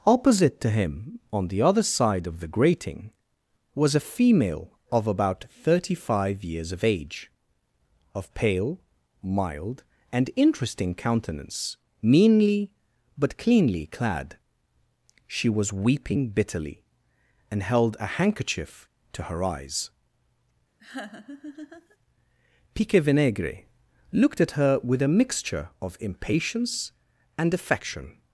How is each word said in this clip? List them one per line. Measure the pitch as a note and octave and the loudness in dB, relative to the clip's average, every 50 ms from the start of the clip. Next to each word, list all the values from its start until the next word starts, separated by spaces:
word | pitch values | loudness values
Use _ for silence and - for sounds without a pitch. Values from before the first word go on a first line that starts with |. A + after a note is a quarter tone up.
| _ | _
Opposite | G#3 A#3 B3+ - C#4 A#3 F#3+ F3+ C3 - _ | 6 4 6 6 4 6 6 4 2 2 _
to | - A#2 | -2 0
him, | G#2+ A2 G2 D#2+ C#2+ D#2 G#2+ D3+ A#3 - _ _ | 2 2 0 0 -2 -8 -12 -14 -16 -18 _ _
on | - G#2 F#2 F2 | -4 -2 -2 -2
the | F#2+ G2 | 0 2
other | A#2+ E3+ G3 A3+ - | 2 4 4 4 0
side | - - - B2+ A2 G2+ F#2 E2 | 0 0 2 2 2 2 0 -4
of | F2 E2 E2 | -6 -8 -8
the | E2+ | -12
grating, | D#2+ - G#2+ C3 E3+ F3 - - - D2 D2+ G2 G#2+ _ _ _ _ _ _ _ _ _ _ _ _ _ | -6 0 2 2 2 2 0 -4 -12 -12 -12 -16 -18 _ _ _ _ _ _ _ _ _ _ _ _ _
was | C#3 D3+ C#3+ C#3+ | 0 0 2 2
a | - | 0
female | - - - - B3 B3 A#3 E3+ A#2 F2+ D#2 D#2 - - _ _ _ _ | -2 -2 0 2 4 6 6 4 4 0 -2 -6 -10 -16 _ _ _ _
of | A#2+ A#2 G#2+ | 0 0 0
about | A2 G2 F#2+ G2+ F#2+ F#2 _ - | 0 0 0 0 -2 -2 _ -10
thirty | - _ - - D#3 E3 F3 - - F3+ | -20 _ -4 0 2 2 2 0 -4 -8
five | - - - A2+ G2+ G2 G2 G2+ G2 G2+ | -6 -2 -2 -2 0 0 -2 -4 -4 -6
years | E2+ E2 E2 E2 E2 | -8 -6 -6 -6 -8
of | F#2 F2 A2 | -6 -2 0
age, | A2+ G#2+ E2+ D2 D2 - - - _ _ _ _ _ _ _ _ _ _ _ _ _ _ _ _ _ _ | 0 0 0 -4 -12 -14 -16 -16 _ _ _ _ _ _ _ _ _ _ _ _ _ _ _ _ _ _
of | G2+ F#2 - _ | -12 -12 -10 _
pale, | - A#2 G#2+ F#2+ F2+ G2+ B2+ F3+ F#3 _ _ _ _ _ _ _ _ | -2 0 0 0 0 -2 -4 -6 -10 _ _ _ _ _ _ _ _
mild, | - F#2 F#2+ G2 F#2+ E2+ D2 D2 E2 G#2+ C3 - _ _ _ _ _ _ | -6 -4 -2 -2 -2 -4 -6 -8 -10 -10 -12 -12 _ _ _ _ _ _
and | - B2 C3 - - | -2 -2 -2 0 2
interesting | B3+ C#4 D#4+ D4+ - B2 - - - G2 F2+ F2+ | 4 4 4 4 2 -6 -6 -4 -4 -4 -4 -4
countenance, | - - A#2 A#2 A#2 - - D#2+ C#2+ C#2+ - - - - - - _ _ _ _ _ | -2 -2 0 0 0 -2 -4 -10 -10 -10 -12 -10 -10 -10 -10 -10 _ _ _ _ _
meanly | - A2 C3 E3 G#3 A3+ A3 G#3+ G#3 G#3 G#3 G#3 G3+ - _ _ _ _ _ _ _ _ _ | 2 6 6 8 8 8 6 6 4 4 2 0 -4 -6 _ _ _ _ _ _ _ _ _
but | - C#3+ C3+ - | -4 -4 -4 -4
cleanly | - - A3+ A#3+ A3+ F3 A#2+ F2+ D#2+ D2+ | -2 2 4 4 6 4 4 0 -2 -6
clad. | - - - B2 A2+ F2+ C#2+ C#2 C#2+ - _ _ _ _ _ _ _ _ _ _ _ _ _ _ _ _ _ _ | -10 -6 -4 -4 -2 -2 -4 -8 -10 -16 _ _ _ _ _ _ _ _ _ _ _ _ _ _ _ _ _ _
She | _ - - - | _ -8 -2 -2
was | A#2 G#2 G#2+ G#2 G#2 | 0 0 0 -2 -2
weeping | G2+ F#2+ G2 A#2+ C#3 D3 _ - - D3 C3+ A2+ | -2 0 0 0 0 0 _ -4 -2 -2 -2 0
bitterly, | G2 - - - - F2 D#2 D2 - _ _ _ _ _ _ _ _ _ _ _ _ _ _ _ | 0 -2 -2 -2 -4 -8 -8 -8 -12 _ _ _ _ _ _ _ _ _ _ _ _ _ _ _
and | G#2+ G#2 | -6 -6
held | F#2+ F#2+ A#2+ A#2+ A#2 A2+ G#2+ - | -4 0 2 2 2 2 0 -6
a | G#2+ F#2+ - | -8 -6 -2
handkerchief | - F3 G#3 G#2 - A2 - - - D2+ - - - - _ _ _ _ _ - | 0 0 0 0 -2 -6 -6 -6 -8 -8 -12 -14 -20 -20 _ _ _ _ _ -14
to | - - | -12 -10
her | - E2 E2+ F#2 | -8 -6 -4 -4
eyes. | F#2 D#2+ C#2 C#2 C2+ - - - - _ _ _ _ _ _ _ _ _ _ _ _ _ _ _ _ _ _ A3+ - - C4 G#3 G#3 G#3 A3+ G#3+ - C#4+ C#4+ - D4+ C#4 D4+ D4+ _ E4 E4+ E4 _ G#4 _ _ _ _ _ _ _ _ _ _ _ _ _ _ _ _ | -4 -4 -6 -10 -8 -8 -8 -8 -8 _ _ _ _ _ _ _ _ _ _ _ _ _ _ _ _ _ _ -20 -14 -14 -12 -12 -12 -16 -20 -18 -18 -20 -16 -16 -18 -16 -16 -18 _ -20 -20 _ _ _ _ _ _ _ _ _ _ _ _ _ _ _ _ _ _ _
Pique | - A3 - - F#3 | -4 -2 4 4 4
Vinaigre | D3 D3 C#3+ D3 D3 C3 G#2 G2 E2+ C2+ - - _ _ _ _ _ _ _ _ _ _ | 4 6 4 4 4 2 0 -2 -4 -6 -8 -10 _ _ _ _ _ _ _ _ _ _
looked | - - B3 D4 - - | 0 2 2 2 2 0
at | F3 - | 0 0
her | - D3 C#3+ C#3 C3+ - - | 2 0 2 2 2 2 0
with | B2 B2+ B2+ | 0 0 2
a | C#3 C#3 | 2 2
mixture | D#3+ G#3+ C4 C4 - - - - - D2 D#2 - _ _ | 4 2 2 2 -2 -8 -6 -6 -6 -6 -6 -10 _ _
of | - F#2 F2 - | -10 -10 -8 -8
impatience | A2+ G2+ F2 _ - - A#2 D#3+ - - - A3+ A#3+ A#3 - - - - _ _ _ _ _ _ _ _ _ - | -8 -8 -8 _ -4 -2 -2 0 -2 -4 -4 -4 -4 -4 -6 -8 -10 -12 _ _ _ _ _ _ _ _ _ -2
and | E3 E3+ F3 | 0 0 0
affection. | F3 - - C#3 - - - - D2 C2 C#2+ - _ _ _ | -2 0 -2 -2 -2 -2 -10 -10 -10 -12 -16 -18 _ _ _